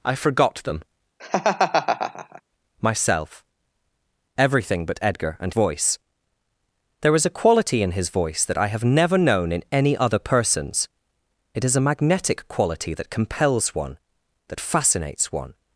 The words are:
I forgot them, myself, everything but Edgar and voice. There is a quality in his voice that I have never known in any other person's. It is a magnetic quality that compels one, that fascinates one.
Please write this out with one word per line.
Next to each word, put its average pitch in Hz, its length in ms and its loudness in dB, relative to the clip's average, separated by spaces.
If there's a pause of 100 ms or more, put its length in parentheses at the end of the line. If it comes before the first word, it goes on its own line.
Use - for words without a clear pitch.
I 127 120 0
forgot 139 480 0
them, 76 180 -6 (2000)
myself, 101 600 -2 (920)
everything 127 480 0
but - 160 -4
Edgar 80 400 -2
and 92 140 -6
voice. 95 480 0 (1000)
There 151 120 4
is 160 120 2
a 170 40 0
quality 220 540 2
in 92 80 0
his 90 180 -4
voice 82 340 -2
that - 140 -4
I 101 80 0
have 107 180 -4
never 160 340 4
known 98 340 2
in 85 200 -2
any 139 240 2
other 110 220 0
person's. - 680 -2 (680)
It 113 100 -2
is 127 120 0
a 135 100 2
magnetic 151 600 0
quality 82 480 -2
that - 140 -10
compels 123 680 0
one, 69 220 -6 (500)
that - 120 -12
fascinates - 720 -2
one. 65 220 -6 (220)